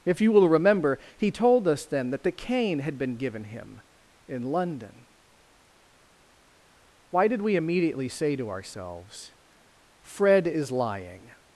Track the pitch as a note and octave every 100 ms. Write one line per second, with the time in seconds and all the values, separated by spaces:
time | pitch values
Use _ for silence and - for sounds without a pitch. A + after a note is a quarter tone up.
0 | - F3 A3 G#3 F3+ D#3+ F#3 G3+ D3 C3
1 | - - G#3 - A#3+ B3 F#3 C#3+ - C#3+
2 | B2 C3+ F#3 - - B3+ A3 D3+ D3 C3+
3 | C3 A#2 C3 A2 G#2+ A2 G#2+ G#2+ _ _
4 | _ _ - B2+ B2+ E3 F3+ C#3 G2+ -
5 | - _ _ _ _ _ _ _ _ _
6 | _ _ _ _ _ _ _ _ _ _
7 | _ F3+ G#3+ A#3 G#3+ F#3 D#3+ F3+ E3 C3+
8 | B2+ - D3+ C#3 A2+ F#2+ - G#2+ F2+ F2
9 | G2+ - - _ _ _ _ _ _ _
10 | - - G3+ G3 E3+ D#3+ C3+ B2+ A#2 G2
11 | F2+ F#2 A#2 - _